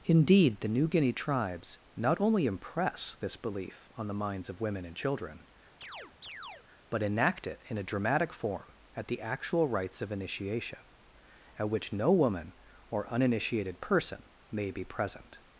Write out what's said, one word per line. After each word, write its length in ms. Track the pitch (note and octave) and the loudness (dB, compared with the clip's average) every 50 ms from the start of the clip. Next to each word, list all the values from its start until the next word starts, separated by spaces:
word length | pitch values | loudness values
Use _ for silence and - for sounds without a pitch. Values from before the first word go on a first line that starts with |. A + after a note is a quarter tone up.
| - | 4
Indeed 560 | - E3 E3 D3+ D3 F#3+ G3+ F3 C3 G#2 - | 6 6 6 8 8 8 8 8 6 4 2
the 60 | - | -2
New 200 | G#2+ A2 B2+ D#3 | 0 2 2 2
Guinea 260 | D#3+ - E3 C#3+ B2 A#2 | 2 4 4 4 4 2
tribes 640 | - - - C#3+ B2+ A2 F#2 F2+ E2+ - - - - - - - | 0 -2 0 0 0 0 -2 -4 -6 -10 -14 -16 -18 -20 -14 -6
not 240 | G#2 A2 B2+ E3 - | 0 2 2 2 4
only 280 | G3 A3 A3 G3+ D3+ | 4 2 4 4 2
impress 680 | A2+ G2 F2+ - - - E3+ F#3 E3+ - - - - - - | 2 0 -2 -8 -6 -4 -2 -2 0 -2 -2 -6 -6 -6 -6
this 180 | - F#2 - | -6 -6 -6
belief 520 | - - A2+ G2 G2 F#2 - - - - - - | -4 -6 -6 -4 -4 -6 -8 -12 -16 -20 -16 -10
on 120 | - A2 | -8 -6
the 80 | G#2 G2+ | -4 -2
minds 340 | G2+ G#2 G2+ G2 F#2+ F2+ - | -2 -2 -2 -4 -4 -6 -8
of 120 | F#2 F2+ | -6 -4
women 220 | A2+ G#2+ G2+ F#2+ F2+ | -2 -2 -2 -4 -6
and 120 | E2+ E2 | -8 -10
children, 520 | - - C3+ C#3 - F2+ D#2+ D2+ - - - - - - - - - - - - - - - - - - - - - - A#5+ - C#5+ - - - - - - | -4 -2 -2 -2 -2 -4 -10 -12 -16 -20 -20 -20 -20 -20 -20 -20 -18 -16 -14 -14 -14 -14 -16 -18 -18 -16 -14 -14 -12 -12 -14 -14 -16 -20 -20 -20 -20 -8 -4
but 120 | - G#2+ | -2 -2
enact 440 | G#2 G#2 G#2 A2 B2+ E3+ F#3+ - - | 0 0 2 2 2 2 2 -2 -8
it 160 | F#2 - - - - | -10 -10 -10 -10 -6
in 100 | A2+ G#2 | -6 -6
a 40 | |
dramatic 520 | F#2+ - A2 G2+ G2+ A2+ C3+ D#3 E3+ D#3+ - | -4 -2 -2 0 0 2 2 2 0 -2 -4
form 380 | - - G#2+ F#2+ F2 - - - - - - - | -4 -4 -4 -4 -4 -8 -14 -20 -20 -20 -12 -10
at 140 | A#2 G#2+ - | -10 -4 -4
the 120 | A#2+ - | -6 -6
actual 460 | A2 A2 B2+ - - - - E3+ D#3+ | -4 -6 -6 -6 -4 -2 2 2 2
rites 360 | C3+ A2+ G2 F#2+ F#2+ - - | 2 2 0 -2 -2 -4 -6
of 100 | A#2 G2+ | -6 -4
initiation, 680 | G#2+ G2 F#2+ F#2 - - G2 G2 G#2+ A#2+ - - - - - - - - - - - - - - - - - - - - | -4 -4 -4 -6 -6 -4 -4 -2 -2 -2 -4 -6 -12 -14 -18 -20 -20 -20 -20 -20 -20 -20 -20 -20 -20 -20 -20 -18 -6 -4
at 120 | G#2+ G#2+ | -2 0
which 200 | A2 G#2 - - | 0 0 0 -2
no 220 | A2+ G2 A2 D3+ | -2 2 4 6
woman 400 | G3 F3+ D3 A#2 G2 E2+ D#2 E2+ - - - - - - - - | 6 6 6 4 2 0 -6 -10 -16 -20 -20 -20 -20 -20 -10 -4
or 180 | - G#2 G2+ - | -4 -4 -2 0
uninitiated 720 | A#2+ A#2+ C3 B2 A#2 G#2+ - - B2 A2 G2 F#2 F2+ - | 0 2 4 4 2 2 0 0 -2 -2 -2 -2 -6 -8
person 440 | - - G3+ E3+ - - - - - - - - - - | -2 2 2 2 2 0 -8 -10 -14 -20 -20 -20 -14 -8
may 200 | A2 G#2 G#2 G2 | -4 -4 -2 -2
be 140 | - - F#2 | -4 -6 -8
present. 560 | - - - G#2 F#2+ - - - - - - - - - | -8 -2 -2 -2 -2 -4 -10 -14 -20 -20 -20 -20 -20 -20